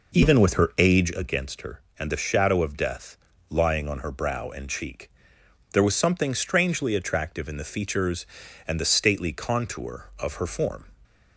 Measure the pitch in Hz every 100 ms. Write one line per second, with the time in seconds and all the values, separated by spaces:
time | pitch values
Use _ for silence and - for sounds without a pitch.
0 | _ 175 151 135 95 - 85 - 92 92
1 | 87 - 71 69 65 - - - _ _
2 | 76 - - 107 98 92 80 71 71 65
3 | - - _ _ _ 78 82 80 73 69
4 | 73 69 73 65 71 71 67 - 69 -
5 | - _ _ _ _ _ _ - 101 -
6 | 170 180 143 127 - 180 180 160 131 101
7 | - 82 78 - 80 73 73 107 98 98
8 | 90 87 - - - - - 82 73 -
9 | 107 101 87 69 - 120 113 - 60 60
10 | - - 73 - 90 - 143 52 - _
11 | _ _ _